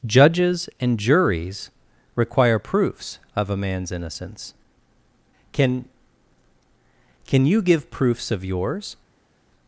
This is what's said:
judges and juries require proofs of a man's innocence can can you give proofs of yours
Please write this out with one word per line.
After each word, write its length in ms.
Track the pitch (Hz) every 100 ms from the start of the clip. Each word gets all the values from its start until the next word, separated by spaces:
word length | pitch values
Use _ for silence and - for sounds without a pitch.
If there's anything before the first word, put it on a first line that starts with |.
judges 600 | 113 117 156 170 180 175 - _
and 180 | 123 113
juries 720 | 104 165 151 85 87 98 - _ _ _ _
require 420 | - 117 - 123 110
proofs 640 | - 202 160 - - - _ 104
of 140 | 98
a 80 | 98
man's 340 | 98 92 90
innocence 640 | 87 82 - 90 101 - _ _ _ _ _ _ _ _ _ _
can 340 | - 131 127 - _ _ _ _ _ _ _ _ _ _ _ _ _ -
can 200 | 135 135
you 160 | 220
give 300 | 180 165 -
proofs 400 | - 127 117 -
of 120 | 98
yours 520 | 92 92 98 185 - - _ _ _ _ _ _